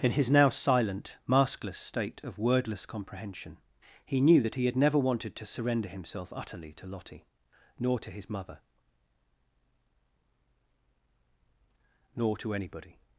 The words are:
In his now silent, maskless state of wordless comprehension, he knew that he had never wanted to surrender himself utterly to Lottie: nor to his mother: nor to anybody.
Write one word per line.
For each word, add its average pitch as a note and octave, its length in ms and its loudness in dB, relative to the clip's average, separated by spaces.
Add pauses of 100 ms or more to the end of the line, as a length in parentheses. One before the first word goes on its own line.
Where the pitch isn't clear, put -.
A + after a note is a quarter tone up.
In A#2+ 120 2
his B2+ 180 2
now C#3+ 180 8
silent, A#2+ 680 0 (100)
maskless C3 500 2
state - 460 -6
of G2+ 160 -10
wordless A#2+ 480 0
comprehension, F#2+ 680 -10 (460)
he C3+ 160 -2
knew D3 220 8
that A2 160 2
he B2+ 80 0
had B2 140 0
never D3 200 4
wanted B2 380 0
to G#2 100 -14
surrender A#2 440 -2
himself F#2 440 -10
utterly E2+ 400 -10
to - 140 -14
Lottie: F#2 380 -14 (520)
nor B2 220 0
to - 100 -12
his G2 200 -12
mother: G2 300 -8 (3500)
nor A2 220 0
to G#2+ 160 -6
anybody. F2 460 -8 (180)